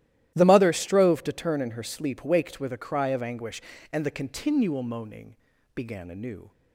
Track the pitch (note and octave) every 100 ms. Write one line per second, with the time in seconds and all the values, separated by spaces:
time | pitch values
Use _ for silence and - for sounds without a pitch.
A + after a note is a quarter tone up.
0 | _ _ _ D#3+ F3+ G3 F#3 D#3 - G3
1 | F#3 D#3+ D3 - E3+ D3 B2 A2+ A2 -
2 | D3+ B2 C#3 F3 - - C3+ A#2+ - D3
3 | C3+ C3 A#2+ A#2+ A2+ - - - - D#3
4 | D3 - C3+ - D4+ D4 G3+ C3+ B2 A#2
5 | A2 A2 G#2+ A2 _ _ _ - A#2 G2+
6 | F2 F#2 B2 F#2 F2 _ _